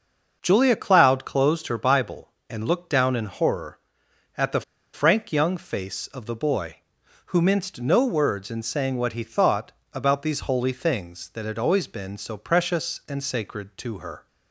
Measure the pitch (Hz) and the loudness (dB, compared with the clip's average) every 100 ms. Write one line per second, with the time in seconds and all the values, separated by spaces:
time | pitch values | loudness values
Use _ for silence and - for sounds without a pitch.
0 | _ _ _ _ - 208 262 220 - 185 | _ _ _ _ 2 4 4 2 4 6
1 | 135 131 - 139 135 165 - 113 127 135 | 8 4 0 2 2 2 -4 -2 2 2
2 | 107 73 - _ _ 110 113 175 - 135 | 0 -8 -14 _ _ -6 -2 -2 0 2
3 | 131 123 107 - 160 95 78 - _ _ | 2 0 -4 -2 0 0 -6 -14 _ _
4 | _ _ _ - 135 131 - _ _ - | _ _ _ -4 -2 -2 -4 _ _ 2
5 | 151 220 - 143 160 180 - 104 95 - | 2 2 0 0 0 -2 -4 -6 -6 -8
6 | - 135 110 117 151 117 82 - _ _ | -10 -10 -6 -2 0 0 -4 -12 _ _
7 | _ _ _ 175 175 202 - - 123 196 | _ _ _ 2 4 2 -2 -6 2 2
8 | 269 165 143 101 - 117 - 147 135 127 | 4 2 0 0 -6 -6 -4 -2 -2 -2
9 | 120 110 110 - 180 104 - _ _ 131 | -2 -4 -4 2 4 2 -4 _ _ -2
10 | 135 143 156 147 - 127 127 127 170 113 | 0 0 -2 -4 -2 0 0 -2 -2 -2
11 | 87 87 - 113 107 107 127 190 - 104 | -6 -14 -14 -8 -6 -2 0 0 -2 -8
12 | 95 101 - 107 - 175 170 170 - - | -8 -8 -8 -10 0 0 2 -4 -4 -10
13 | - 139 139 120 104 107 101 - 123 101 | -8 -6 -4 -6 -6 -10 -10 -10 -8 -8
14 | 90 76 _ _ _ | -10 -12 _ _ _